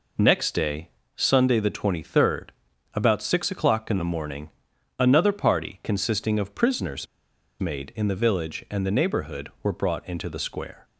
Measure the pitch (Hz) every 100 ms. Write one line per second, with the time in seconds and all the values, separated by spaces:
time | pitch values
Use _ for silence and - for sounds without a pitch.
0 | _ - 107 196 - - 76 76 87 _
1 | _ - - 131 127 117 104 - 101 85
2 | - 151 113 73 - _ _ _ _ -
3 | 113 107 - 175 - 190 143 110 - 98
4 | 87 82 76 71 76 _ _ _ _ -
5 | 127 143 196 202 131 87 78 - - 101
6 | - 107 - 107 98 - 254 247 85 67
7 | - _ _ _ _ _ 90 71 73 -
8 | 104 98 113 95 80 - - 101 95 107
9 | 185 127 76 71 73 _ 104 92 92 82
10 | - 87 85 80 - - 71 - _